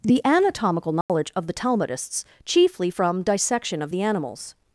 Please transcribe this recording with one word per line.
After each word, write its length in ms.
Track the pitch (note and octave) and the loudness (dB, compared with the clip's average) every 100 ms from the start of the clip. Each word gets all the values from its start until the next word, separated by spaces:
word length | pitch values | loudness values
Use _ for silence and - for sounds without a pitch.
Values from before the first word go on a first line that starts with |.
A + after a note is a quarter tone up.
The 200 | A3 B3 | 4 2
anatomical 680 | G#3+ F4+ G4 - G#3+ E3 D#3+ | 4 4 4 2 -2 0 -2
knowledge 360 | D#3+ - E3 D3+ - | -2 0 -2 0 -4
of 100 | D#3+ | -6
the 60 | |
Talmudists 720 | - B3 A#3+ D3+ B2+ - - - _ - | -4 0 0 0 -6 -6 -10 -10 _ 0
chiefly 440 | F4 F4+ - F3+ | 4 4 2 -4
from 360 | - F3+ F3+ | 0 0 0
dissection 580 | F#3 G3+ - A#3+ - E3 | 0 0 0 -2 -2 -6
of 100 | D3+ | -4
the 120 | F3+ | -2
animals. 540 | G#3 G3+ C3 G#2+ - _ _ | 0 -2 -4 -10 -16 _ _